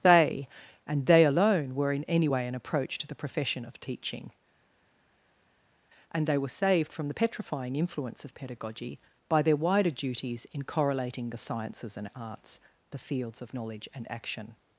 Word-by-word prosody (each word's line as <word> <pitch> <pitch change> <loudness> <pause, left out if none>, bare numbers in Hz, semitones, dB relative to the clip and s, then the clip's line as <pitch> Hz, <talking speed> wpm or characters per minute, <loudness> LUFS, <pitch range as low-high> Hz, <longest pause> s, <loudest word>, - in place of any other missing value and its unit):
They 165 -6 +8 0.4
and 145 -3 -1
they 165 +1 +10
alone 155 -3 +4
were 140 0 +2
in 140 +1 -1
any 165 -2 +3
way 130 -4 +1
an 125 - -5
approach 130 +2 -2
to 150 - -5
the 150 - -9
profession 140 -4 -2
of 120 - -16
teaching, 130 -1 -7 1.8
and 160 -2 0
they 150 -2 +3
were 140 0 -1
saved 180 -1 +2
from 155 -3 -5
the 145 - -4
petrifying 145 - -2
influence 145 -6 -3
of 140 - -14
pedagogy 120 -2 -9 0.3
by 155 -2 +5
their 155 -1 +5
wider 180 +4 +4
duties 125 -3 -3
in 140 - -5
correlating 130 -5 -1
the 120 - -8
sciences 115 -1 -7
and 105 -1 -8
arts, 115 -4 -10 0.3
the 140 - -8
fields 125 -6 -5
of 125 - -12
knowledge 110 -3 -7
and 120 -4 -10
action. 115 -1 -7
135 Hz, 165 wpm, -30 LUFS, 120-155 Hz, 1.8 s, they